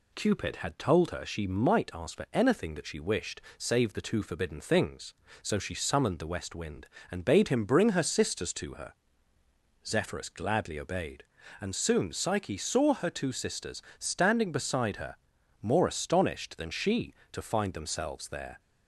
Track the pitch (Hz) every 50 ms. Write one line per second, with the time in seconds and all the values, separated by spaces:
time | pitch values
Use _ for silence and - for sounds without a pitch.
0 | _ _ _ - - 214 202 - - 85 - - - - - - - 131 151 180
1 | 175 - - 65 73 - - - 104 92 92 98 117 165 220 208 - - - 85
2 | 82 78 - - 71 _ - 165 233 269 220 - - 80 78 76 - - - 76
3 | 76 92 107 92 - - - - - - - _ - - 120 123 123 107 - -
4 | - - - 110 95 - 87 82 92 82 80 73 - - 156 147 135 76 67 65
5 | - - _ _ _ - - - - - 107 98 - - 87 - - - - 143
6 | 139 104 90 78 80 80 87 85 - - - 82 82 78 73 67 - - _ -
7 | - - - 90 90 117 139 196 208 - 131 120 107 92 127 160 208 233 185 175
8 | 147 - - - 220 - - - 90 - - - - 73 64 - 62 55 - _
9 | _ _ _ _ _ _ _ _ _ _ _ _ _ _ _ _ _ - - 107
10 | 101 - - 71 - - _ - 98 98 107 110 87 - 78 73 69 - 92 92
11 | 85 73 67 - - _ _ _ - - - - - 95 92 - - - 240 226
12 | 110 87 - - - 170 196 202 - - 104 - - - - 247 294 302 262 -
13 | - 170 - - 139 135 127 - - 98 - - - 73 65 - - - - _
14 | - - - - 175 196 226 233 226 185 143 131 - - - 131 120 104 95 -
15 | 78 67 - _ _ _ _ _ _ _ _ _ - 104 131 180 160 82 - -
16 | - - 160 180 175 104 71 - - - - - 80 82 - - - 190 226 233
17 | - 69 _ _ - _ - - - - - 110 104 95 85 82 76 - - -
18 | 80 76 67 - - - - 71 67 64 - - _ _ _ _ _